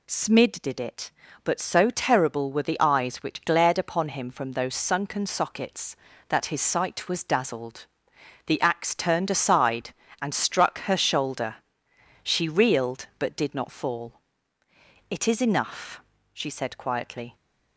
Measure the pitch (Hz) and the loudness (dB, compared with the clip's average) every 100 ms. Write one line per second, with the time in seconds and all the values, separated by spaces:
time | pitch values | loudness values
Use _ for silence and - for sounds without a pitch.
0 | - - - 220 240 - 139 127 120 - | -8 -6 4 6 6 2 -6 -6 -8 -10
1 | - _ - - - - - 175 220 - | -16 _ -20 -8 -4 -4 2 4 4 2
2 | - 233 156 147 139 143 143 160 156 139 | 4 4 4 2 -2 -2 -2 2 4 4
3 | 127 - 139 - - 160 170 175 - 175 | 0 -6 -10 -6 2 4 6 4 0 -2
4 | 156 135 123 - 135 131 127 - - 185 | -2 -4 -8 -6 -6 -2 -4 -4 -2 -2
5 | 202 208 202 - 160 - 135 - - - | -2 -4 -6 -4 -4 -4 -10 -10 -14 -16
6 | - - _ 151 - 143 - 175 180 - | -20 -20 _ -2 -2 -4 -2 0 -2 -4
7 | - 180 - 135 127 117 117 - - _ | -6 -6 0 -2 0 -10 -12 -14 -20 _
8 | _ _ - - - 156 170 - - - | _ _ -20 -20 -2 2 2 0 -8 -4
9 | 180 165 190 190 - 170 120 117 - _ | 0 0 2 0 4 4 4 0 -8 _
10 | _ - 143 - - - 175 - - 190 | _ -10 -8 -4 0 4 2 2 -2 0
11 | - 156 135 127 113 - _ _ _ _ | 2 0 0 -4 -6 -8 _ _ _ _
12 | _ _ - - 165 160 233 147 127 131 | _ _ -4 -2 0 4 4 4 0 -6
13 | - _ 143 - 147 135 - - 143 117 | -14 _ -6 -2 -4 -4 -8 -6 -6 -6
14 | 117 _ _ _ _ _ _ _ _ _ | -10 _ _ _ _ _ _ _ _ _
15 | _ 180 - 226 247 170 113 - - - | _ -2 0 2 2 2 -2 -10 -14 -16
16 | _ _ _ - 156 - 131 - 135 123 | _ _ _ -12 -10 -6 -8 -6 -4 -4
17 | - - 120 _ _ _ _ | -6 -12 -14 _ _ _ _